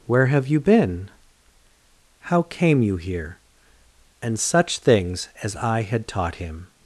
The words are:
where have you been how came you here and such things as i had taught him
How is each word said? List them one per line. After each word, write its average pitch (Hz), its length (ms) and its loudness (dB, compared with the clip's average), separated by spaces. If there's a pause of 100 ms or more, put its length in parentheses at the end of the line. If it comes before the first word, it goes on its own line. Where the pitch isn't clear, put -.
where 127 200 4
have 135 200 0
you 151 120 0
been 107 500 2 (1120)
how 175 200 0
came 160 400 2
you 101 160 2
here 85 400 -8 (880)
and 113 160 -4
such - 380 0
things 90 520 2 (120)
as 104 140 -8
i 113 260 -2
had 110 260 -4
taught 87 280 -4
him 82 320 -12 (180)